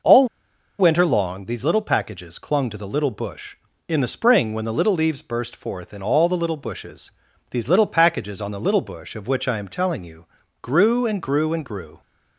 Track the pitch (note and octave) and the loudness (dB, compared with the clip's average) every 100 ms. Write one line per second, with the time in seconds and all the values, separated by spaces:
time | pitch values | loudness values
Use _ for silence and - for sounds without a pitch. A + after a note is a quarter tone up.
0 | - A#3 C4 _ _ _ _ - F3+ D#3 | 8 8 8 _ _ _ _ 2 4 4
1 | F3 A2+ F#2 F#2+ F#2+ A#2 B2+ G#3 - B2 | 2 2 0 -4 -6 -2 0 0 0 -2
2 | - G2 E2+ - - D3 B2+ G2 G2+ C3 | -2 -12 -12 -14 -2 0 0 -4 -4 -2
3 | D3 G#2 A2 D#2+ - - _ _ - D#3+ | -2 -2 -8 -8 -16 -18 _ _ -4 0
4 | B2 - A3+ A3 A2 A2 A2 A#2 G3+ E3+ | 0 2 4 4 2 -2 -2 0 0 2
5 | D#3+ C#3+ - A#2 A#2+ - A#2 F#2+ F2 G2+ | 0 -2 -4 -4 -4 -8 -8 -8 -8 -6
6 | G2 C#3 E3+ F3+ E3 D#3 A#2+ F#2 F2+ D2+ | 0 2 2 0 -2 -4 -6 -8 -12 -16
7 | - _ _ _ _ B2+ G#2+ F#3+ G#3 - | -18 _ _ _ _ -4 2 2 4 4
8 | E3 C3 G2+ F#2+ G#2 G2+ C3 G#3 G2+ F2 | 2 2 -6 -6 -6 -4 0 0 -2 -12
9 | F2 A2 G#2 C3 - A2 G2 - F#3 B2+ | -10 -10 -4 -2 -2 -4 -6 -4 -4 -4
10 | E2+ D#2+ - _ _ _ - D3 G#3+ A#3+ | -8 -16 -20 _ _ _ 0 2 4 2
11 | A#3+ G3+ C#3+ C#3+ D#3 E3 C#3+ G2+ D#2 - | 0 -2 0 0 0 -2 -4 -8 -10 -16
12 | _ _ _ | _ _ _